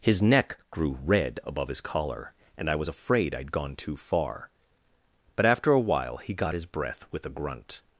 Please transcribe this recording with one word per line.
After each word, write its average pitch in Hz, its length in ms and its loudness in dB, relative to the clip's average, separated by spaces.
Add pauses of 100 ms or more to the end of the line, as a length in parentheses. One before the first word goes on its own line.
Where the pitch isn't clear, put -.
His 104 180 4
neck 113 380 4 (140)
grew 73 340 0
red 78 380 2
above 69 240 -4
his 69 120 -4
collar, 69 540 -4 (240)
and 78 140 -2
I 76 40 2
was 78 140 -2
afraid 82 480 0
I'd 67 160 -10
gone 71 260 -4
too 76 200 -6
far; 71 560 -2 (840)
but 107 100 4
after 120 260 4
a 135 80 6
while 67 380 0
he - 160 -6
got 82 200 -2
his 82 140 -4
breath 71 460 -6
with 80 140 -8
a 71 40 -6
grunt. 65 520 -8 (180)